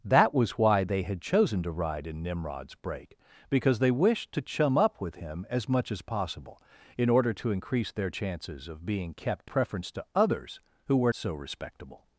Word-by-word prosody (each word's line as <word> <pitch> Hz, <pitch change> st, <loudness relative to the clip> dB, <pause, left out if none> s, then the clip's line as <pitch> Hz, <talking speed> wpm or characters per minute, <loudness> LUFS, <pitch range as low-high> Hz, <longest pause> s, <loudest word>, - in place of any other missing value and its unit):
That -, -, +7 dB
was 120 Hz, -8 st, +2 dB
why 110 Hz, -3 st, +6 dB
they 95 Hz, 0 st, -1 dB
had 95 Hz, -2 st, -5 dB
chosen 190 Hz, -, +3 dB
to 85 Hz, -, -4 dB
ride 80 Hz, -2 st, -4 dB
in 80 Hz, 0 st, -8 dB
Nimrod's 80 Hz, -6 st, -6 dB
brake -, -, -9 dB, 0.3 s
because 130 Hz, -3 st, +3 dB
they 130 Hz, -1 st, +5 dB
wished 200 Hz, -, +3 dB
to 150 Hz, -, -2 dB
chum 145 Hz, +1 st, +1 dB
up 220 Hz, +2 st, +4 dB
with 90 Hz, -3 st, -6 dB
him 85 Hz, +2 st, -9 dB
as 125 Hz, 0 st, -2 dB
much 125 Hz, -2 st, +1 dB
as 100 Hz, -4 st, -4 dB
possible, 95 Hz, -5 st, -6 dB, 0.4 s
in 120 Hz, -1 st, +3 dB
order 120 Hz, -1 st, +5 dB
to 115 Hz, +3 st, -3 dB
increase 110 Hz, +4 st, -2 dB
their 100 Hz, -3 st, -3 dB
chances 85 Hz, -6 st, -7 dB
of 80 Hz, 0 st, -12 dB
being 95 Hz, -5 st, -3 dB
kept -, -, -5 dB
preference -, -, -2 dB
to -, -, -9 dB
others -, -, +1 dB, 0.3 s
who 135 Hz, -, +4 dB
were 120 Hz, -2 st, +4 dB
so 110 Hz, -5 st, -5 dB
respectable. 70 Hz, -3 st, -11 dB
100 Hz, 190 wpm, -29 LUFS, 85-125 Hz, 0.4 s, That